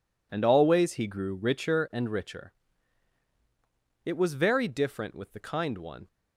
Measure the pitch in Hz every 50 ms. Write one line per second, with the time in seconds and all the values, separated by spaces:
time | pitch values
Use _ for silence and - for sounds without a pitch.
0 | _ _ _ _ _ _ 101 104 110 117 127 143 147 156 165 175 175 160 - -
1 | 117 104 98 98 98 95 98 95 98 120 135 - - - 160 160 156 - - 120
2 | 123 113 107 98 - - - 90 - - _ _ _ _ _ _ _ _ _ _
3 | _ _ _ _ _ _ _ _ _ _ _ _ _ _ _ _ _ _ _ _
4 | _ 160 170 151 185 175 147 131 156 202 240 269 254 180 117 - 143 139 - -
5 | 110 - - 85 98 _ _ 107 - - - 156 170 151 110 90 82 82 69 62
6 | - _ _ _ _ _ _